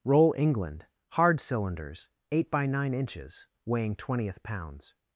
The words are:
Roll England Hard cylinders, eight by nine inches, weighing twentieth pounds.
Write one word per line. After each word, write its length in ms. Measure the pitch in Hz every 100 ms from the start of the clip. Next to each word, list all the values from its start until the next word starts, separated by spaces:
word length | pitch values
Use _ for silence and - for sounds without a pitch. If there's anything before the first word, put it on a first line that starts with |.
Roll 300 | 123 143 160
England 520 | - 151 120 82 76 - _ _
Hard 320 | - 170 160
cylinders, 680 | - 120 98 82 73 - - _ _
eight 180 | 156 165
by 160 | 147
nine 280 | 139 139 139
inches, 520 | 127 135 82 67 - - _
weighing 320 | - 117 110 104
twentieth 440 | - 123 104 -
pounds. 520 | - 104 80 71 - _ _